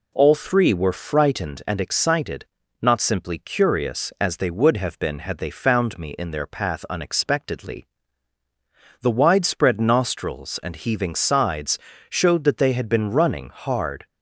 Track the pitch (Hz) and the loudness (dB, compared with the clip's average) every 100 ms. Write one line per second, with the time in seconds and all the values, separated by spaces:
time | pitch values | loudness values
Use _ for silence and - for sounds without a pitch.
0 | _ - 143 151 - 190 175 90 92 - | _ 4 6 6 2 4 4 4 0 0
1 | - 151 147 135 78 71 - 101 95 - | 0 4 4 2 -6 -6 -4 -4 -2 -2
2 | - 165 131 71 - _ _ _ 120 117 | 0 -2 -4 -8 -12 _ _ _ 0 2
3 | - 98 90 85 - - 190 87 71 64 | 0 -2 -2 -8 -8 0 0 2 -4 -6
4 | - - 98 82 90 85 147 113 90 - | -12 -4 -4 -2 -4 2 2 2 -6 -4
5 | 80 73 95 85 78 - 135 123 120 - | -4 -4 -8 -6 -8 -2 0 2 0 -6
6 | 78 - 85 76 76 - 98 82 - 87 | -10 -8 -6 -6 -6 -4 -4 -4 -6 -8
7 | 73 - - 143 - - - - _ _ | -6 -6 -2 -4 -4 -8 -8 -12 _ _
8 | _ _ _ _ _ _ _ _ - _ | _ _ _ _ _ _ _ _ -20 _
9 | 123 113 151 190 175 - 135 104 113 123 | -2 4 4 4 0 2 2 4 2 2
10 | 123 - 85 65 67 - 87 80 120 107 | 2 -4 -6 -8 -10 -10 -10 -6 -4 -2
11 | 90 82 - 139 113 78 76 - - - | -4 -2 0 0 0 -2 -4 -6 -8 -20
12 | _ - 180 170 143 - 135 123 113 113 | _ 0 2 4 2 2 0 0 0 0
13 | 104 120 165 78 62 - - 120 78 69 | 2 2 2 0 -8 -10 -4 -2 -2 -6
14 | - _ | -14 _